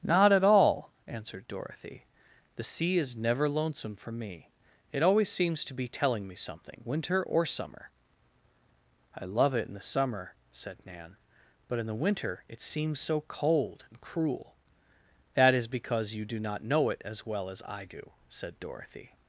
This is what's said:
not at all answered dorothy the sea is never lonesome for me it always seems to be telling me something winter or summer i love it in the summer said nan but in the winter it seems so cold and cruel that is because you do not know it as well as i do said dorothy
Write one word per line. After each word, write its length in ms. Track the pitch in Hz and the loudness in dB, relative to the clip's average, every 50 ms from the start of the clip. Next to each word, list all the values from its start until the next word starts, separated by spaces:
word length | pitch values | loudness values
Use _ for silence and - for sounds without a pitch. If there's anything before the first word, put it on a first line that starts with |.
| - | 2
not 280 | - 165 185 202 208 | 2 6 6 8 8
at 120 | 196 190 185 | 8 8 8
all 480 | 202 214 202 156 113 85 - - - _ _ _ | 8 8 8 8 8 4 2 -6 -14 _ _ _
answered 420 | - 131 110 107 - - 95 - | -8 -8 -6 -6 -8 -10 -10 -10
dorothy 560 | - 101 95 - - - - - - 87 - _ _ _ _ _ _ - _ _ _ _ | -8 -6 -6 -6 -8 -10 -12 -14 -14 -14 -14 _ _ _ _ _ _ -20 _ _ _ _
the 80 | - 110 | -6 -6
sea 340 | - - - 165 175 185 | -6 -2 -2 0 2 2
is 180 | 180 147 131 123 | 2 0 0 -4
never 320 | 113 113 117 120 135 147 | -2 0 0 2 2 2
lonesome 480 | 147 143 151 156 160 156 - - 107 107 | 0 2 0 -2 -2 -4 -4 -8 -8 -10
for 160 | - - 117 | -8 -10 -8
me 360 | 113 117 117 104 90 82 - _ _ _ _ _ _ _ _ _ | -8 -6 -6 -8 -8 -12 -14 _ _ _ _ _ _ _ _ _
it 120 | - 139 151 | -2 2 4
always 280 | 180 202 214 214 202 | 4 6 4 4 2
seems 320 | - - 180 170 165 151 - | 2 0 0 0 0 -2 -4
to 100 | - 135 | -4 -4
be 120 | 123 131 | -4 -4
telling 400 | 123 - - 143 135 120 107 98 | -4 -2 0 2 2 2 0 -2
me 80 | 95 92 | -6 -6
something 460 | - - - 82 - _ - - - - | -6 -6 -6 -6 -10 _ -18 -18 -12 -6
winter 400 | 113 135 160 156 - 180 190 - | -4 -4 -2 -2 0 -2 -2 0
or 220 | - - 165 165 | 2 2 2 2
summer 460 | - - - 92 - - - - - _ _ _ _ _ _ _ _ _ _ _ _ _ _ _ _ _ _ _ _ _ _ _ _ - | 2 -2 -4 -6 -6 -8 -16 -18 -20 _ _ _ _ _ _ _ _ _ _ _ _ _ _ _ _ _ _ _ _ _ _ _ _ -12
i 100 | - - | -10 -8
love 280 | 92 101 113 131 143 135 | -4 2 2 4 4 4
it 140 | 117 101 | 0 -2
in 60 | - 98 | -2 -8
the 80 | 104 | -10
summer 540 | - - - 139 135 131 110 98 90 - - _ _ _ | -8 -2 0 0 0 0 -2 -6 -8 -12 -16 _ _ _
said 340 | - - - 101 90 - _ | -14 -10 -10 -10 -12 -12 _
nan 320 | 98 90 87 82 85 95 _ _ _ _ _ _ _ _ _ _ | -14 -14 -14 -14 -16 -18 _ _ _ _ _ _ _ _ _ _
but 120 | _ 123 117 | _ -4 -2
in 60 | 110 | -2
the 100 | 113 110 | -2 -2
winter 480 | 110 147 196 208 - - 101 92 - - | 0 0 0 0 0 -2 -4 -4 -6 -10
it 140 | - - - | -16 -10 -8
seems 380 | - - - 156 151 156 151 - | -8 -4 -2 -2 -2 -2 -2 -4
so 220 | - - 160 156 | -2 -2 -2 -2
cold 640 | 151 _ - - 143 151 165 151 120 98 87 - - _ | -2 _ -8 -2 2 4 4 4 2 0 -6 -14 -20 _
and 120 | 110 - | -20 -20
cruel 540 | - - - 170 160 151 127 - - - _ _ _ _ _ _ _ _ _ _ _ _ _ _ _ _ _ | -18 -6 -2 0 0 0 0 -2 -6 -16 _ _ _ _ _ _ _ _ _ _ _ _ _ _ _ _ _
that 180 | 139 131 131 127 | 6 6 6 6
is 140 | 123 117 | 4 0
because 460 | 113 131 123 - - 123 113 110 101 107 | -2 -6 -6 -2 -2 -2 -2 -2 -2 -4
you 120 | 107 107 | -6 -6
do 140 | 107 113 110 | -4 -4 -4
not 240 | 110 107 104 - - | -2 -4 -4 -4 -2
know 260 | 110 139 156 143 113 | 0 2 2 2 2
it 120 | 98 - - | 0 -2 -6
as 200 | 101 113 - - | -10 -10 -8 -6
well 240 | 113 107 101 92 95 | -4 -4 -4 -4 -6
as 120 | 95 - - | -8 -10 -10
i 220 | - 104 101 98 | -10 -10 -10 -10
do 260 | 95 - - - - _ _ _ _ | -12 -12 -14 -14 -16 _ _ _ _
said 280 | - - - 87 82 _ | -10 -8 -8 -8 -10 _
dorothy 520 | - 78 64 50 - - - - - - _ _ _ | -10 -8 -8 -10 -12 -14 -16 -16 -16 -16 _ _ _